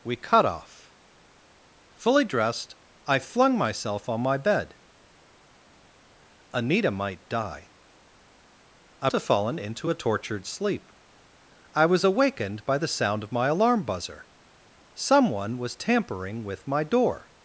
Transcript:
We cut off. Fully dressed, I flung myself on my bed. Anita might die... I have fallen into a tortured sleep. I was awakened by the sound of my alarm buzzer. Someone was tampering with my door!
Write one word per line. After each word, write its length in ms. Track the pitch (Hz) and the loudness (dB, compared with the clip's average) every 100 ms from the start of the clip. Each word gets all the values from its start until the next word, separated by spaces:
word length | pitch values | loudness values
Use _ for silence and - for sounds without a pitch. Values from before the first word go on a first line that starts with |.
We 120 | 117 | -6
cut 300 | 123 - 226 | -8 4 4
off. 500 | 139 80 - - - _ _ _ - _ _ _ _ _ _ | 4 -2 -12 -20 -20 _ _ _ -20 _ _ _ _ _ _
Fully 320 | - 226 277 | -2 2 4
dressed, 500 | 233 123 110 - - - _ _ | 4 2 0 -2 -12 -18 _ _
I 140 | - 135 | -2 -2
flung 360 | - 233 262 240 | 0 2 4 4
myself 520 | 120 104 113 104 - | 0 -2 -4 -4 -4
on 120 | 113 | -2
my 160 | 127 139 | 0 0
bed. 380 | 170 180 - - - _ - - - _ _ - - - - _ - - - _ _ | 2 0 -2 -14 -20 _ -20 -20 -20 _ _ -20 -20 -20 -20 _ -20 -20 -20 _ _
Anita 380 | 120 120 196 185 | -4 0 0 0
might 380 | 98 101 92 - | -2 -4 -6 -6
die... 400 | 117 104 71 - _ _ _ _ _ _ _ _ _ _ _ - - | -6 -6 -10 -18 _ _ _ _ _ _ _ _ _ _ _ -20 -6
I 60 | 135 | -2
have 140 | 226 | -2
fallen 340 | - 107 107 156 | 0 0 0 -4
into 320 | 104 110 160 | -8 -6 -6
a 60 | |
tortured 520 | 160 120 104 - 104 95 | -2 -2 -2 -4 -8 -8
sleep. 460 | - 208 170 - - _ - _ _ _ - - | -6 -4 -4 -8 -20 _ -20 _ _ _ -20 -6
I 120 | 151 160 | 2 4
was 180 | 180 | 6
awakened 600 | 190 196 269 - 101 107 - | 4 4 2 0 -6 -4 -2
by 120 | 139 | -2
the 140 | 156 | -2
sound 320 | - 110 107 | -2 0 0
of 80 | 107 | -2
my 160 | 123 131 | -2 0
alarm 360 | 165 233 233 | 2 2 2
buzzer. 440 | 120 87 - 71 - - - - - - - | -2 -6 -8 -14 -20 -20 -20 -20 -20 -20 -20
Someone 600 | - - 285 233 104 101 123 | -12 2 4 4 0 -4 -4
was 200 | 123 - | -6 -6
tampering 640 | - 240 - 95 92 113 | 0 0 0 -6 -6 -6
with 240 | 104 95 - | -8 -8 -4
my 160 | 143 | -4
door! 480 | 151 247 240 80 - - | 0 2 2 -2 -12 -20